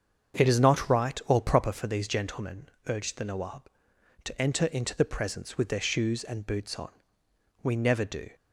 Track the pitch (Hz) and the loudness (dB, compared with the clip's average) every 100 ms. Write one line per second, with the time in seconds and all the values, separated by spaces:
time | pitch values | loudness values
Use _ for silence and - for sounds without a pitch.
0 | _ _ _ - 131 120 131 143 - 120 | _ _ _ 2 4 8 6 6 4 2
1 | 123 - - 120 - 127 110 - 107 104 | 2 -6 2 2 6 2 2 -6 -4 -2
2 | 104 110 101 - 95 101 - _ - 110 | -2 -2 -4 -6 -10 -10 -16 _ -6 -4
3 | - - 104 95 92 139 - _ _ _ | -6 -6 -6 -4 -6 -10 -18 _ _ _
4 | _ _ - - 131 - 165 131 120 - | _ _ -12 -2 0 2 0 0 -4 0
5 | - - 104 - 92 - 113 101 - - | 0 2 -4 -6 -8 -4 -2 -2 -2 0
6 | 113 117 - 113 104 104 - - 82 _ | 0 -2 -6 -8 -4 -6 -6 -10 -12 _
7 | _ _ _ _ _ _ 135 117 117 123 | _ _ _ _ _ _ -2 0 2 2
8 | 104 76 - - _ | -2 -6 -12 -20 _